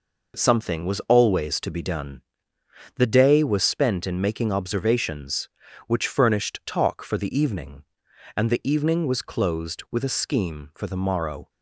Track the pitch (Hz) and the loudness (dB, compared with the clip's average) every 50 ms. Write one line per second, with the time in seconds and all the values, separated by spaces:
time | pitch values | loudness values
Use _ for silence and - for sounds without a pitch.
0 | _ _ _ _ _ _ - - - 123 120 113 - - 85 80 82 90 101 - | _ _ _ _ _ _ -8 0 2 2 2 2 2 -2 -4 -2 -2 -4 -4 -4
1 | - - 123 123 123 110 95 85 76 76 - - - - 78 87 76 90 85 78 | 2 4 6 6 6 6 4 2 0 -2 -6 -6 -6 -6 -6 -4 -4 -4 -4 -4
2 | 71 71 69 67 _ _ _ _ _ _ _ _ _ _ _ - - - _ - | -6 -8 -12 -14 _ _ _ _ _ _ _ _ _ _ _ -20 -20 -20 _ 0
3 | 127 113 107 127 131 139 147 151 151 127 104 98 - - - - 143 123 101 87 | 0 4 6 6 6 8 6 4 4 2 2 0 0 -2 0 0 0 0 0 0
4 | - 95 90 90 95 101 110 - 120 110 98 101 98 95 107 95 87 110 120 117 | -2 -4 -2 0 0 -2 -2 -2 -2 0 0 -2 -2 -2 -4 0 2 2 0 0
5 | - - 78 73 69 67 - - - _ _ _ _ - - - - _ 117 117 | -2 -6 -6 -8 -8 -8 -8 -8 -8 _ _ _ _ -20 -20 -20 -4 _ -2 -2
6 | - - - - 131 113 110 104 - - - - _ - - 180 139 85 - - | -2 -2 2 4 4 4 4 2 -2 -6 -10 -10 _ -6 -2 0 0 0 0 -4
7 | - - 110 95 101 - - 139 151 135 107 87 69 69 71 71 - _ _ _ | -6 -4 -4 -2 -2 -2 0 0 0 0 -2 -6 -8 -10 -14 -18 -20 _ _ _
8 | _ _ _ - - - - 110 110 117 117 - - 131 147 151 143 160 165 170 | _ _ _ -20 -20 -8 -4 -2 0 0 0 0 0 0 0 2 2 0 0 0
9 | 170 131 127 - - - - 120 104 90 82 82 82 82 - - - _ - 120 | 0 0 -2 -2 -4 -6 -2 0 0 0 0 -2 -4 -6 -10 -12 -12 _ -4 -4
10 | 117 131 - - - - 147 120 95 85 78 76 73 76 _ - 107 87 98 92 | -2 -2 -4 -6 -4 -2 0 0 0 -2 -4 -8 -12 -14 _ -8 -8 -6 -4 -2
11 | 95 95 95 87 82 78 73 69 - _ _ _ | -2 0 0 0 -2 -4 -6 -8 -12 _ _ _